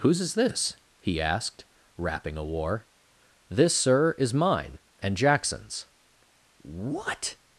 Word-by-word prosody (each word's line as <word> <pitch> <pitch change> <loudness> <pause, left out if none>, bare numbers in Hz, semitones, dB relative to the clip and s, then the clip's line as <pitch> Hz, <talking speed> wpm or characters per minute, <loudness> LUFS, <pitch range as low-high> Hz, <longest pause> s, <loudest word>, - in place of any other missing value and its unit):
"Whose 175 - +5
is 180 -4 -1
this?" 235 +2 +1 0.2
he - - -2
asked, - - -2 0.3
rapping 75 - -5
a 75 - -7
war. 80 +8 -4 0.6
"This, 165 +5 +5
sir, 150 +2 +5
is 130 -3 +1
mine 170 +7 +1 0.2
and 100 0 -2
Jackson's." 145 +5 +2 0.8
"What! - - -5
135 Hz, 120 wpm, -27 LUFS, -, 0.8 s, Whose